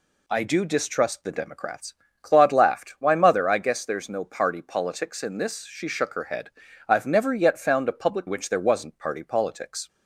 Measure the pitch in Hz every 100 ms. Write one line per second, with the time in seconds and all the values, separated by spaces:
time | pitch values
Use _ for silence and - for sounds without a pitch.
0 | _ _ _ 113 113 165 185 151 - -
1 | 117 - 95 - 156 - - - - _
2 | _ _ - 151 147 131 107 - - -
3 | 143 160 180 110 90 104 123 120 - 104
4 | - 98 90 - 95 87 - 98 90 -
5 | 165 - 117 98 214 - - - 165 -
6 | 123 - 78 60 - _ - - - 139
7 | 127 180 262 240 170 - - 135 123 -
8 | - 98 92 98 - 95 98 107 78 _
9 | - 76 80 117 98 - - - - _